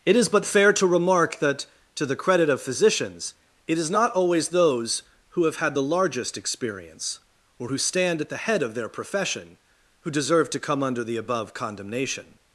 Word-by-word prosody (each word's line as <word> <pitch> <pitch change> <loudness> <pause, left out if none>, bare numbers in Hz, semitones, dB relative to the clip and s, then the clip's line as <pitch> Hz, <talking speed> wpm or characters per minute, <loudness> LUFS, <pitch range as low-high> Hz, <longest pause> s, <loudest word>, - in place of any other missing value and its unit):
It 185 - +5
is 240 -2 +5
but 205 -1 +3
fair 205 0 +7
to 200 -2 +4
remark 175 -1 +3
that, 140 -2 0 0.3
to 150 - -3
the 135 - -2
credit 175 -2 +3
of - - +2
physicians, 130 - 0 0.3
it 165 - 0
is 170 0 -1
not 225 +4 +3
always 175 -3 +2
those 125 -10 +2 0.3
who 175 -2 0
have 160 - 0
had 145 - -1
the 140 -1 0
largest 155 -5 -1
experience, 95 -9 -6 0.4
or 120 - -8
who 135 +2 -4
stand 175 0 +1
at 150 - -4
the - - -7
head 220 -2 +1
of 110 - -3
their 115 -3 -6
profession 130 - -5 0.4
who 170 - -7
deserve 150 +2 +2
to 140 - -3
come 145 -2 -2
under 125 -2 -2
the 115 0 -5
above 110 -2 -4
condemnation. 110 +5 -6
150 Hz, 190 wpm, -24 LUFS, 120-180 Hz, 0.4 s, fair